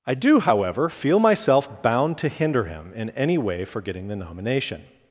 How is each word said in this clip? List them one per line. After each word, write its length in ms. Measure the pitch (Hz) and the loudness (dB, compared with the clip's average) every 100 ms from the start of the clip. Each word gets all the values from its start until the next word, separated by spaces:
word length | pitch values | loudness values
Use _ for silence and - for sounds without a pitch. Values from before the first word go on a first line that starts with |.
I 100 | - | -2
do, 240 | 131 247 302 | 0 4 4
however, 500 | - 104 92 92 165 | 6 2 2 0 -4
feel 300 | - 139 190 | -2 2 4
myself 640 | 220 208 - 135 135 - | 4 4 4 2 2 -2
bound 340 | 117 120 151 160 | 0 2 0 -2
to 100 | 151 | -6
hinder 360 | - 156 131 | -2 0 0
him 260 | 90 80 82 | -2 -10 -14
in 160 | 110 110 | -10 -8
any 260 | - 151 175 | -4 0 0
way 280 | 104 87 | 0 -4
for 160 | 95 113 | -6 -8
getting 260 | 95 92 98 | -8 -8 -8
the 80 | |
nomination. 640 | 104 85 85 104 135 - 82 - _ _ | -8 -10 -8 -2 -2 -2 -10 -14 _ _